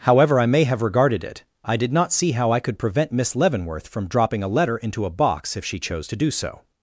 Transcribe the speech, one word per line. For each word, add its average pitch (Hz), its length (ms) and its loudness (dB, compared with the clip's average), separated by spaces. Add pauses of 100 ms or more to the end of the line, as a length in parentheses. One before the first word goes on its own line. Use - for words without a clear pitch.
"However 131 340 6
I 117 80 4
may 143 160 4
have 123 180 0
regarded 117 420 2
it, - 200 -14 (200)
I 113 140 -2
did 120 160 -2
not 165 180 0
see 175 200 0
how 120 200 0
I 117 80 2
could 117 200 -6
prevent 120 320 -2
Miss 123 240 -2
Leavenworth 101 520 -2
from 101 200 -6
dropping 110 340 0
a 98 140 -4
letter 117 220 0
into 110 280 -4
a 87 80 -6
box 95 420 -2
if 98 80 -8
she - 140 -8
chose 82 320 -6
to 110 100 -8
do 147 140 0
so." - 300 -8 (220)